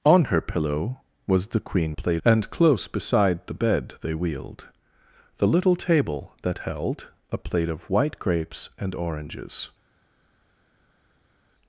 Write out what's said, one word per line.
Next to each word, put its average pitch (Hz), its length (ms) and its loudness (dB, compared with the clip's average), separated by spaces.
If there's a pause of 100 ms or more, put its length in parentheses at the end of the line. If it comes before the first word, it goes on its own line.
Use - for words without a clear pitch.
On 165 220 6
her 85 160 2
pillow 78 600 -2 (260)
was 95 220 2
the 110 100 0
queen 80 340 0
plate, 82 340 -2
and 113 260 4
close 160 380 2
beside 98 580 0
the 85 80 -10
bed 85 460 -2
they 80 120 -4
wheeled 80 540 -6 (680)
the 123 100 2
little 180 300 4
table 101 640 0
that - 260 -4
held 82 440 -4 (220)
a 110 60 -4
plate 82 320 0
of 80 200 -8
white 127 280 0
grapes - 520 -2 (100)
and 95 160 -6
oranges. 76 760 -8 (2000)